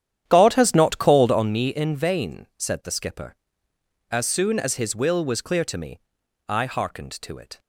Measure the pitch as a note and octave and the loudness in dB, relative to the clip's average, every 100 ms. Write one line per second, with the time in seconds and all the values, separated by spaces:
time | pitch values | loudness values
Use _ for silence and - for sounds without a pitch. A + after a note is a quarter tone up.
0 | _ _ _ F3 A3 B3+ A#3+ E3 D#3 - | _ _ _ 6 6 6 4 4 2 2
1 | - C#3+ A#2+ G#2+ A2 G#2+ B2+ D3 D3+ C#3+ | 4 6 6 2 0 -2 -4 -4 -4 -2
2 | E3 F#3 F#2+ A1 - _ - E2 - - | -2 -2 -6 -10 -20 _ -6 -6 -6 -8
3 | F#2 - C2+ _ _ _ _ _ _ _ | -8 -10 -16 _ _ _ _ _ _ _
4 | _ A#2+ B2 - G3 A3 B2+ - A2+ G#2+ | _ -6 -4 -2 -2 -2 -4 -4 -6 -2
5 | D3 F3+ D3+ A2+ - F3 D#3+ F2+ D2+ - | -2 -2 -2 -6 -4 -4 -4 -8 -10 -16
6 | _ _ _ _ - G#2+ B2+ - F#2+ - | _ _ _ _ -6 -4 -4 -4 -6 -8
7 | C#2 - - C2+ A#1 - | -16 -16 -14 -16 -16 -20